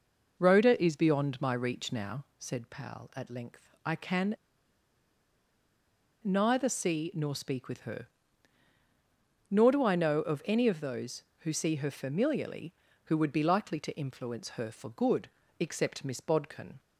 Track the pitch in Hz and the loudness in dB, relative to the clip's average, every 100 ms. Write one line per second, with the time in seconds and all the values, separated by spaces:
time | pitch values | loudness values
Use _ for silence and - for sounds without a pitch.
0 | _ _ _ _ 180 196 240 240 175 147 | _ _ _ _ 6 8 8 6 2 4
1 | 160 143 143 127 135 123 123 123 - 123 | 4 4 0 -2 -2 0 -2 -4 -6 -6
2 | 101 120 - _ - 127 117 - 117 113 | -4 -8 -12 _ -8 -8 -8 -14 -12 -14
3 | 117 - 120 123 120 - _ _ 156 160 | -12 -12 -10 -10 -12 -16 _ _ -6 -6
4 | - 180 190 214 _ _ _ _ _ _ | -2 -2 -2 -4 _ _ _ _ _ _
5 | _ _ _ _ _ _ _ _ _ _ | _ _ _ _ _ _ _ _ _ _
6 | _ _ 208 190 220 254 254 - 185 160 | _ _ 0 2 4 2 0 0 -2 -2
7 | 165 165 147 135 - 131 - 123 120 110 | -4 -4 -4 -4 -4 -6 -6 -10 -8 -10
8 | 120 _ _ _ _ _ _ _ _ _ | -12 _ _ _ _ _ _ _ _ _
9 | _ _ _ _ _ 202 233 285 233 180 | _ _ _ _ _ 6 6 6 2 4
10 | 160 147 165 143 - 220 247 156 147 117 | 2 2 0 -4 0 2 2 0 -6 -6
11 | 120 - _ _ 160 151 165 151 143 - | -8 -12 _ _ -6 -2 -2 -2 -4 -6
12 | 135 151 277 240 117 101 165 _ _ _ | -6 0 0 0 -6 -10 -12 _ _ _
13 | - 156 151 156 151 190 - 156 - - | -2 0 2 2 2 2 0 -8 -6 -6
14 | 135 - 120 117 - - 110 - 117 117 | -8 -6 -8 -8 -10 -8 -8 -8 -14 -2
15 | 254 156 - _ _ _ 165 - 151 - | 2 2 -2 _ _ _ -6 -2 -2 -2
16 | 139 120 - 156 147 - - 131 _ | -8 -8 0 0 0 -14 -14 -16 _